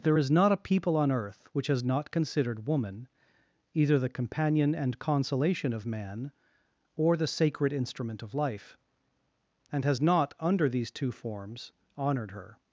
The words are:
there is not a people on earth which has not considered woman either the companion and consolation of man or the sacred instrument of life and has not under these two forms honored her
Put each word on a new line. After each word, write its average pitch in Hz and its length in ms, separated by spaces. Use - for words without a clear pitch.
there 156 160
is 139 140
not 190 220
a 190 40
people 185 380
on 147 160
earth 107 420
which 143 140
has 127 160
not 127 280
considered 120 560
woman 120 420
either 147 240
the 127 100
companion 151 680
and 135 240
consolation 143 760
of 107 120
man 110 460
or 165 220
the 156 100
sacred 143 460
instrument 123 500
of 110 120
life 135 420
and 143 140
has 135 160
not 160 380
under 170 300
these 120 220
two 127 200
forms 107 640
honored 135 340
her 98 280